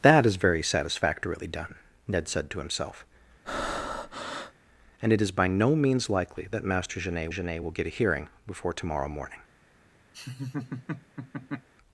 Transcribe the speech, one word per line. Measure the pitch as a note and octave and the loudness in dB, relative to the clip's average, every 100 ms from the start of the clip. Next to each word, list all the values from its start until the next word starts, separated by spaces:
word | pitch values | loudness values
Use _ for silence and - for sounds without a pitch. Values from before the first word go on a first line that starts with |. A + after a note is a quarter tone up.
"That | C3+ D#3 | 10 10
is | A#2+ | 6
very | F#2 G2 E2 | 4 4 4
satisfactorily | - E2+ D2 - D#2 - - E2 E2 | 2 0 0 0 0 0 -6 -6 -8
done," | D#2 D#2 - - _ - | -8 -10 -14 -20 _ -2
Ned | F2+ E2 | -2 0
said | - D2 | -4 -4
to | - | -6
himself, | C2+ - C#2+ - - - - - - - - - - - - - - - - _ _ _ - _ | -6 -6 -6 -8 -20 -20 -20 -16 -8 -6 -4 -6 -6 -8 -10 -12 -10 -10 -12 _ _ _ -20 _
"and | A2+ | 4
it | A2 | 4
is | G2+ | 4
by | F2+ F#2 | 2 2
no | F#2+ A#2 D#3 | 4 4 4
means | C#3 B2+ A#2 | 4 2 2
likely | F#2+ F2 - - | 0 0 -8 -6
that | A2 | -4
Master | F#2+ F#2 F2+ F#2+ | 0 -2 -2 -6
Genet | F2+ E2+ D#2+ | -4 -2 -4
Genet | F2 F2 E2 | -4 -4 -4
will | E2 | -4
get | E2 E2 | -4 -6
a | - | 2
hearing | A2 D2 D2 - - | 2 2 -4 -16 -14
before | F#2 F2 | -6 -6
tomorrow | - F2+ D2+ C#2+ | -4 -4 -2 -2
morning. | D2 - - - _ _ _ _ _ _ - - B2+ C3 D3 B2+ B2+ - D#3 - - C3 B2+ - C#3 _ _ _ | -6 -10 -14 -20 _ _ _ _ _ _ -16 -14 -10 -8 -8 -8 -12 -10 -12 -12 -18 -14 -14 -12 -12 _ _ _